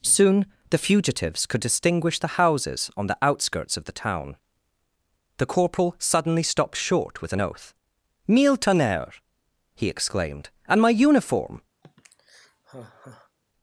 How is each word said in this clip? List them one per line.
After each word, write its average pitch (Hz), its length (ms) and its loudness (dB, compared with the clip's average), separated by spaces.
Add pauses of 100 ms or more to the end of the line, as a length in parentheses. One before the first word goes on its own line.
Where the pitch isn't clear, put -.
Soon 196 440 4 (240)
the 165 80 2
fugitives 143 680 0
could 117 160 -2
distinguish 170 600 0
the - 160 -4
houses 151 600 0
on 101 100 -4
the 98 160 -4
outskirts - 540 -2
of 85 80 -12
the - 80 -12
town. 76 440 -8 (1000)
The - 80 -2
corporal 180 520 -2
suddenly 165 440 0
stopped - 340 -2
short - 440 -2
with 82 120 -8
an 95 100 -2
oath. - 340 -6 (540)
"Mille 262 300 4
tonnerres!" 123 560 0 (600)
he - 140 -2
exclaimed; 78 640 -6 (180)
"and 202 120 4
my 226 100 4
uniform! 233 720 2 (2000)